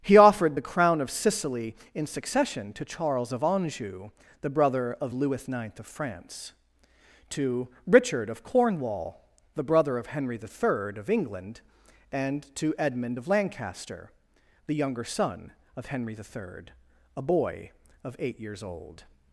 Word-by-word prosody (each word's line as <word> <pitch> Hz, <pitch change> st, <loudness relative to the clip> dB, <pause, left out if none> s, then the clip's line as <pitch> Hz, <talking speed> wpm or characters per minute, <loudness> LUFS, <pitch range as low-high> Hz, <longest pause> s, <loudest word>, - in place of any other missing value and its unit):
He 205 Hz, -2 st, +9 dB
offered 205 Hz, -8 st, +10 dB
the 150 Hz, -, -1 dB
crown 170 Hz, -2 st, +4 dB
of 130 Hz, -, -3 dB
Sicily 130 Hz, -, -1 dB, 0.2 s
in 155 Hz, -2 st, -4 dB
succession 135 Hz, -, -2 dB
to 150 Hz, -, -9 dB
Charles 135 Hz, -8 st, -2 dB
of 125 Hz, -, -5 dB
Anjou, 120 Hz, -, -2 dB, 0.3 s
the 145 Hz, -, -3 dB
brother 130 Hz, -4 st, +2 dB
of 130 Hz, -4 st, -4 dB
Louis 135 Hz, 0 st, -2 dB
the 130 Hz, -, -9 dB
Ninth. 115 Hz, -6 st, -7 dB
of -, -, -15 dB
France; -, -, -9 dB, 0.8 s
to 125 Hz, -3 st, -2 dB, 0.2 s
Richard 245 Hz, -, +6 dB
of 115 Hz, 0 st, -9 dB
Cornwall, 175 Hz, -, 0 dB, 0.3 s
the -, -, -3 dB
brother 160 Hz, -5 st, +4 dB
of 120 Hz, -, -7 dB
Henry 130 Hz, -4 st, -4 dB
the 110 Hz, 0 st, -13 dB
Third. 105 Hz, -, -1 dB
of 105 Hz, -, -13 dB
England; 115 Hz, -, -2 dB, 0.5 s
and 140 Hz, 0 st, -4 dB
to 155 Hz, 0 st, 0 dB
Edmund 125 Hz, -4 st, -2 dB
of 125 Hz, -, -10 dB
Lancaster, 200 Hz, -2 st, -2 dB, 0.6 s
the 150 Hz, -, -1 dB
younger 135 Hz, -5 st, -2 dB
son -, -, -3 dB, 0.2 s
of -, -, -10 dB
Henry 120 Hz, -5 st, -6 dB
the 110 Hz, -, -14 dB
Third., -, -, -13 dB, 0.4 s
a -, -, -6 dB
boy -, -, 0 dB, 0.3 s
of -, -, -10 dB
eight -, -, -5 dB
years 105 Hz, -2 st, -11 dB
old. 85 Hz, -2 st, -13 dB
135 Hz, 155 wpm, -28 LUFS, 120-160 Hz, 0.8 s, offered